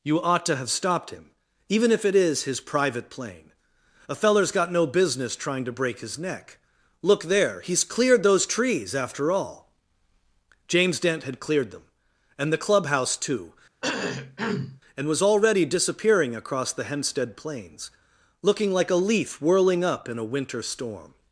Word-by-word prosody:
You 150 +3 +1
ought 175 0 +1
to 165 - +1
have 130 -5 -4
stopped - - -1
him, - - -17 0.4
even 225 +4 +3
if 215 -1 +2
it 200 -1 +2
is 165 -9 +4
his 130 -2 -4
private 140 -5 -3
plane! 90 -12 -14 0.6
A - - -5
feller's 210 -4 +3
got 175 0 0
no 170 -1 +2
business 135 -10 0
trying 135 -3 -5
to 125 - -6
break 125 0 -4
his 115 +3 -8
neck! 180 +4 -9 0.4
Look 205 -4 +3
there! 195 +4 +2
He's 180 -1 +2
cleared 240 +6 +3
those 195 -3 +5
trees 230 - -1
after 135 +3 -3
all!" 190 +2 -4 1.0
James 180 0 +3
Dent 160 -5 0
had 130 -2 -10
cleared 145 -9 -1
them, - - -19 0.5
and 145 +3 -2
the - - +3
clubhouse 145 -12 +1
too, - - -5 1.4
and 135 +2 -5
was 155 0 +1
already 205 -2 +4
disappearing 185 - +2
across 130 +3 -4
the - - -7
Hempstead 140 -4 -4
Plains, 115 - -11 0.5
looking 205 -1 +1
like 175 -2 +1
a 185 - +3
leaf 200 +5 0
whirling 180 +3 +3
up 175 - -3
in 120 - -7
a 115 - -6
winter 130 -1 -5
storm. 105 - -8
160 Hz, 165 wpm, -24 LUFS, 130-190 Hz, 1.4 s, those